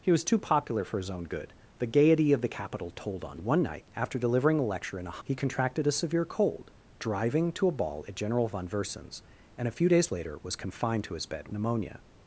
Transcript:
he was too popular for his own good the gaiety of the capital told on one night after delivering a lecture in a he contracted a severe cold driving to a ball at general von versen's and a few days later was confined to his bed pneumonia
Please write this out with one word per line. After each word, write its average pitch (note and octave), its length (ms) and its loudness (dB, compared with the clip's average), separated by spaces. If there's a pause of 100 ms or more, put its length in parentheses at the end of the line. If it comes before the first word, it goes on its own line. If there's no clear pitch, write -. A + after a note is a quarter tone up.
he F#3 100 4
was E3 120 4
too A3 160 4
popular B2 440 2
for - 140 -4
his F#2+ 140 -2
own F2 140 -4
good D#2+ 280 -6 (240)
the B2 80 0
gaiety D3 480 6
of A#2+ 80 2
the A#2 60 0
capital G2 420 -6
told F#2+ 340 -6
on C#2+ 140 -10
one A#2+ 240 2
night D#2 240 -2 (100)
after A#2+ 220 -4
delivering B2+ 420 2
a C3+ 60 0
lecture F#2+ 340 -6
in F2+ 80 -8
a E2+ 180 -10
he C3+ 100 -2
contracted C3 500 -2
a C#3+ 80 2
severe E3+ 320 -2
cold - 460 -2 (300)
driving A#2 500 0
to F#3+ 160 0
a E3+ 80 2
ball D2+ 320 -4
at - 80 -12
general A#2 320 0
von F#2+ 220 -4
versen's F#2+ 540 -6 (360)
and A#2+ 80 -2
a A#2 100 -4
few E3+ 120 4
days F3 240 4
later D#2 320 -6
was F#2 100 -6
confined A2+ 480 -2
to - 120 -8
his D#2+ 120 -6
bed D2+ 240 -8
pneumonia G#2+ 520 -2 (240)